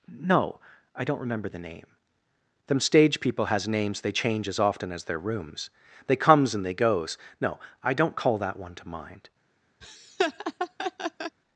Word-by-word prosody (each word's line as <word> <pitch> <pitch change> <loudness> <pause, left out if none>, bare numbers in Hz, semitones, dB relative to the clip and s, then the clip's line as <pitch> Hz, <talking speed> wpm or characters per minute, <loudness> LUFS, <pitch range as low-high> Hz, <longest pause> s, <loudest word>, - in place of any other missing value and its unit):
"No, - - +1 0.4
I - - -4
don't 145 -1 -3
remember 115 -5 -4
the 90 - -11
name. 85 -1 -14 0.8
Them 140 - +1
stage 155 +2 +6
people 125 - -1
has 105 -2 -1
names 105 -2 -2
they 105 - -2
change 110 -1 -1
as 95 - -4
often 100 -3 +1
as 85 -2 -8
their - - -5
rooms. 100 -8 -6 0.4
They 135 - +4
comes 140 -6 +6
and 100 -3 -4
they 90 - -3
goes. 100 -6 0 0.2
No, - - -3 0.2
I 130 - +2
don't 155 +3 +1
call 120 -5 +1
that 95 -1 -4
one 90 -2 -13
to - - -17
mind." - - -14
105 Hz, 160 wpm, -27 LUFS, 95-130 Hz, 0.8 s, stage